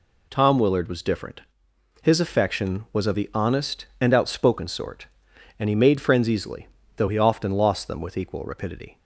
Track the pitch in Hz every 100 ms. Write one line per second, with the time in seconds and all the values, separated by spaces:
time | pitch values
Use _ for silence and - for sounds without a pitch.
0 | _ _ _ - 139 135 104 92 87 87
1 | - 85 - - _ _ _ _ _ _
2 | - 165 165 - 98 - 98 92 110 110
3 | 101 98 101 110 107 135 143 - - -
4 | 123 123 - - 127 113 87 - - -
5 | - _ _ _ - _ 107 104 131 143
6 | - 127 113 107 - - - _ _ -
7 | 101 107 110 110 98 98 107 95 - 76
8 | 85 - 90 76 - - 95 85 - _